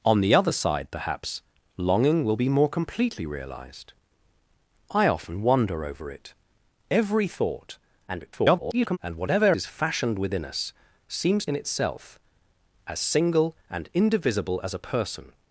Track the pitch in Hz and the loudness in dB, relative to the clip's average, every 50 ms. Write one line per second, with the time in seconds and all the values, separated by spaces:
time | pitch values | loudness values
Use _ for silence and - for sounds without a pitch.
0 | _ 110 110 104 98 98 120 175 190 - - - - 92 76 71 69 - - 78 | _ 6 6 6 6 6 6 6 6 2 -2 0 0 0 0 0 -4 -8 -10 -8
1 | - 82 76 - - - - - _ _ _ _ _ _ _ - 90 90 92 104 | -4 -4 -6 -6 -6 -12 -12 -12 _ _ _ _ _ _ _ -2 0 2 4 4
2 | 127 147 160 170 139 107 107 113 123 131 139 139 147 143 - 175 165 - - - | 4 4 2 2 2 0 0 0 0 2 4 4 2 2 2 -4 -4 -4 -2 -2
3 | 247 233 - - 85 76 73 69 67 69 64 62 65 65 - - - - _ _ | -2 -2 -2 -6 -8 -8 -6 -8 -8 -10 -12 -12 -14 -16 -16 -18 -20 -20 _ _
4 | _ _ _ _ _ _ _ _ _ _ _ _ _ _ _ _ _ _ - 208 | _ _ _ _ _ _ _ _ _ _ _ _ _ _ _ _ _ _ 0 4
5 | 214 151 90 80 - - 85 98 104 120 131 131 113 90 90 78 78 71 71 - | 4 4 2 0 -4 -8 -6 0 2 4 4 4 4 0 0 -4 -4 -6 -8 -8
6 | 80 71 69 - _ - _ _ _ _ _ _ _ _ _ _ _ _ 151 214 | -10 -10 -10 -12 _ -20 _ _ _ _ _ _ _ _ _ _ _ _ 0 0
7 | 226 196 208 220 208 175 - - 117 87 69 - - - - _ _ _ _ _ | 0 2 0 0 0 -2 -2 -2 -2 -2 -2 -6 -12 -18 -20 _ _ _ _ _
8 | _ - 92 87 - _ - - 113 131 175 175 - 160 220 247 240 - 180 - | _ -8 -8 -8 -8 _ -2 2 4 4 4 4 0 -4 -2 -2 0 0 -2 -4
9 | - 87 85 80 90 123 160 208 214 202 170 92 - - - - 151 160 156 - | -4 -8 -6 -4 -2 0 2 4 4 4 4 2 -2 -8 -4 -4 -4 -2 -2 -2
10 | - 120 110 95 95 92 98 90 76 67 - - - - _ _ _ _ _ _ | -2 -2 0 0 -2 -2 -2 -4 -4 -6 -8 -8 -8 -8 _ _ _ _ _ _
11 | _ _ - - - 175 202 208 - - 143 - - - - - 127 85 64 - | _ _ -10 -2 0 0 0 0 0 -2 -4 -4 -6 -6 -4 -2 -2 -2 -4 -8
12 | - - - - _ _ _ _ _ _ _ _ _ _ _ _ _ - 80 - | -16 -20 -20 -20 _ _ _ _ _ _ _ _ _ _ _ _ _ -10 -8 -6
13 | - - - 156 170 170 165 160 160 165 - _ _ _ - 87 82 - _ 170 | -4 0 2 2 2 4 4 2 2 0 -2 _ _ _ -8 -8 -8 -4 _ 2
14 | 208 220 220 196 151 131 104 101 82 - 90 90 - 95 92 90 - - - 120 | 2 2 2 2 0 0 0 0 -2 -2 -4 -2 -4 -6 -6 -8 -6 -4 -2 -2
15 | 107 - - - 69 65 - _ _ _ | -2 -4 -6 -12 -14 -18 -20 _ _ _